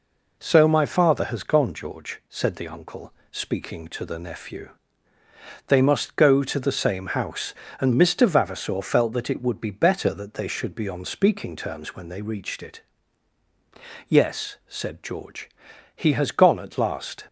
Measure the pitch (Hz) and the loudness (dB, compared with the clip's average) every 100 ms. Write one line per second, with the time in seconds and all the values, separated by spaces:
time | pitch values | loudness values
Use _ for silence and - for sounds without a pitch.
0 | _ _ _ _ - 160 156 156 143 - | _ _ _ _ 4 6 6 4 2 4
1 | 170 147 - 113 - 156 117 78 78 80 | 4 4 0 -4 2 2 2 -4 -10 -10
2 | - - _ - 113 92 82 80 80 - | -12 -14 _ -4 -4 -2 -10 -10 -12 -14
3 | - _ _ - - 95 - 87 80 - | -14 _ _ -12 -6 -6 -6 -12 -10 -10
4 | 85 85 87 80 - - 80 _ _ _ | -8 -8 -8 -12 -12 -14 -14 _ _ _
5 | _ _ _ _ - - _ 135 135 139 | _ _ _ _ -20 -20 _ 4 6 2
6 | - - 151 139 135 147 131 - 123 95 | -2 4 6 6 2 -2 -2 0 0 -2
7 | 92 131 92 - - - - - 135 120 | -4 -4 -4 -6 -10 -12 -18 -2 2 4
8 | 175 - 226 147 90 92 - 95 - 127 | 2 4 4 4 2 -4 -4 -4 2 2
9 | 117 120 117 135 123 104 107 98 170 185 | 2 -2 -4 -2 -2 -2 -6 2 2 4
10 | 98 87 104 - 95 - 107 - 101 90 | -2 -2 -8 -6 -6 -4 -6 -4 -6 -6
11 | 92 - 202 - - 80 - 80 78 - | -10 2 2 2 -8 -8 -8 -8 -10 -12
12 | 85 92 104 107 - - 85 - _ _ | -10 -8 -6 -6 -8 -10 -12 -16 _ _
13 | _ _ _ _ _ _ _ - - - | _ _ _ _ _ _ _ -20 -20 -20
14 | - 151 90 - - - _ - 95 82 | 4 4 4 -4 -10 -14 _ -8 -8 -8
15 | - 87 - - - _ - - _ _ | -10 -10 -10 -16 -18 _ -20 -20 _ _
16 | 160 127 139 - 180 98 98 - 113 71 | 0 2 -2 6 6 6 -4 -2 -2 -2
17 | - - - | -10 -14 -16